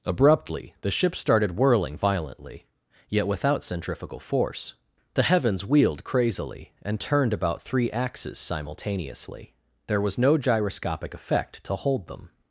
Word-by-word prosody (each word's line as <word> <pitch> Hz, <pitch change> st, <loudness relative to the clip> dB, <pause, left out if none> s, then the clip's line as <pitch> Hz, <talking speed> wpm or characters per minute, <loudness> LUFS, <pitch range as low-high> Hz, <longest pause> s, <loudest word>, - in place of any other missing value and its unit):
Abruptly 150 Hz, +4 st, +3 dB
the 100 Hz, -, -1 dB
ship 180 Hz, -, +2 dB
started 105 Hz, -5 st, +2 dB
whirling 120 Hz, -, +3 dB
violently, 90 Hz, -7 st, -3 dB, 0.4 s
yet 105 Hz, -1 st, +1 dB
without 140 Hz, +8 st, +1 dB
centrifugal 85 Hz, -2 st, -5 dB
force. -, -, -2 dB, 0.4 s
The -, -, +3 dB
heavens 120 Hz, -, +2 dB
wheeled 145 Hz, +5 st, +3 dB
crazily, 120 Hz, -5 st, -1 dB
and 105 Hz, +1 st, -3 dB
turned 140 Hz, -4 st, +2 dB
about 85 Hz, -5 st, -1 dB
three 125 Hz, -3 st, 0 dB
axes 125 Hz, +2 st, -3 dB
simultaneously. 80 Hz, +5 st, -5 dB, 0.3 s
There 105 Hz, -1 st, +1 dB
was 100 Hz, -1 st, -1 dB
no 135 Hz, +6 st, +5 dB
gyroscopic 110 Hz, -7 st, -1 dB
effect -, -, -3 dB
to 95 Hz, -, -2 dB
hold 130 Hz, -, -2 dB
them! -, -, -14 dB
110 Hz, 135 wpm, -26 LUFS, 100-130 Hz, 0.4 s, no